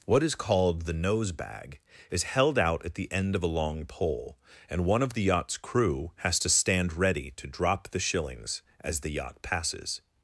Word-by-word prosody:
What 140 - +5
is 160 -4 +2
called 90 -3 +2
the 85 +1 -4
nose 100 +5 0
bag 75 -3 -11 0.3
is 90 -2 +1
held 135 - +3
out 85 0 +3
at 85 0 -8
the 95 -2 -6
end 95 +2 0
of 95 - -1
a - - +3
long 80 -1 -3
pole, - - -4 0.3
and 90 +3 -2
one 105 +8 +3
of 130 -3 -1
the 110 - -1
yacht's 90 -3 +1
crew 70 +5 0
has 90 -2 +2
to 90 - 0
stand 90 0 +5
ready 85 -5 +1
to - - -12
drop 65 - -1
the - - -4
shillings 60 -1 -2 0.2
as 80 - -3
the 80 - -5
yacht 75 - -7
passes. 85 -4 -3
90 Hz, 200 wpm, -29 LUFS, 80-95 Hz, 0.3 s, What